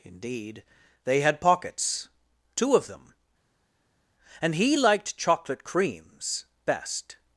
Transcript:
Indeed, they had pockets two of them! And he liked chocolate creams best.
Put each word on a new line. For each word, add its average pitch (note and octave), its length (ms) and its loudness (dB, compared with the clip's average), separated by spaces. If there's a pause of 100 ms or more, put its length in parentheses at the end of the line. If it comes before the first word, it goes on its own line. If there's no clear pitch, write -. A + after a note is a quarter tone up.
Indeed, A2 600 -12 (400)
they C#3 180 2
had D3+ 200 2
pockets - 680 0 (460)
two C4 200 2
of - 120 2
them! C#2 260 -20 (1300)
And D#3+ 140 -2
he A#3+ 220 2
liked G#3+ 420 2
chocolate - 460 -2
creams - 840 -6 (200)
best. - 500 -6 (200)